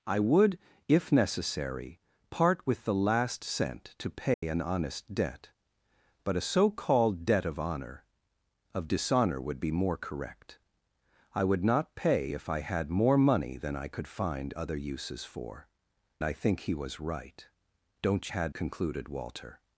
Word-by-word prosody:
I 95 +2 +1
would, 180 - +6 0.3
if 160 +3 +5
necessary, 65 - +1 0.3
part 175 +2 +3
with 125 -5 -1
the 105 - +1
last 110 +5 +2
cent - - -3
to - - -4
pay 80 - -1
an 80 +1 -1
honest 85 -4 -4
debt; - - -3 0.7
but 95 -2 0
a - - 0
so 205 +3 +4
called 115 - +2
debt 100 -2 +3
of 80 -3 -4
honor 75 -3 -5 0.7
(of 80 - -4
dishonor 65 - +2
would 70 0 -5
be 80 - -2
more 90 +1 +1
correct) - - -10 0.8
I 95 - +1
would 95 -1 +2
not 115 +3 +2
pay 70 +2 +1
if 75 - -8
I 80 -2 -1
had 80 0 -3
more 115 +11 +5
money 135 - +4
than 75 -1 -5
I 70 +1 -6
could - - -8
find 70 0 -4
other 80 -1 -5
uses 70 -2 -7
for.' - - -11 0.6
I - - 0
think - - 0
he - - -2
was 70 0 -7
right. 75 -3 -8 0.5
Don't 100 0 +1
had?" 80 -4 -3
concluded - - -4
Walter. - - -10
85 Hz, 160 wpm, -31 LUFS, 75-115 Hz, 0.8 s, would